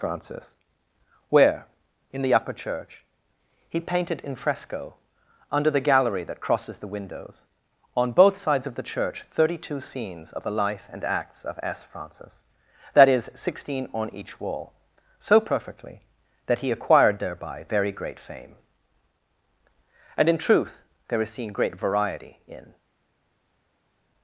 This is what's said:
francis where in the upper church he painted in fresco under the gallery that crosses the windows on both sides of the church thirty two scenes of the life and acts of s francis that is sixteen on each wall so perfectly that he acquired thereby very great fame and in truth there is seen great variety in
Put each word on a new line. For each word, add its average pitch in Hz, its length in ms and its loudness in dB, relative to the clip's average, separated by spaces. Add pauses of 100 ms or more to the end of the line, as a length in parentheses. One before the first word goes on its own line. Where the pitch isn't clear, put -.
francis - 540 -8 (720)
where 120 380 6 (440)
in 135 120 -4
the 131 100 4
upper 120 200 2
church - 520 -8 (640)
he 165 100 -2
painted 175 420 -2
in 143 120 -6
fresco 82 640 -4 (560)
under 147 180 2
the 139 180 0
gallery 123 360 4
that 82 180 -8
crosses 110 380 -2
the 101 140 -8
windows 95 520 -10 (500)
on 123 160 0
both 196 240 6
sides 143 300 -2
of 123 80 -6
the 120 160 -10
church 98 400 -4
thirty 160 300 0
two 147 200 -6
scenes 92 540 -10
of - 80 -8
the - 80 -6
life 104 420 -2
and 98 120 -10
acts 87 420 -6
of 82 160 -8
s - 220 -8
francis - 600 -16 (520)
that 139 120 10
is 127 280 2
sixteen 139 580 -6
on 110 180 -4
each - 280 -14
wall 82 340 -8 (460)
so 220 200 4
perfectly 120 640 -4 (460)
that 120 120 2
he 135 120 -2
acquired 117 480 6
thereby 82 500 -8
very 101 220 2
great 82 280 -8
fame - 380 -16 (1600)
and 156 140 4
in 165 80 2
truth 156 480 0 (240)
there 110 120 0
is 107 80 -2
seen 110 220 -8
great 98 240 -2
variety 95 640 -2 (100)
in - 240 -16 (1500)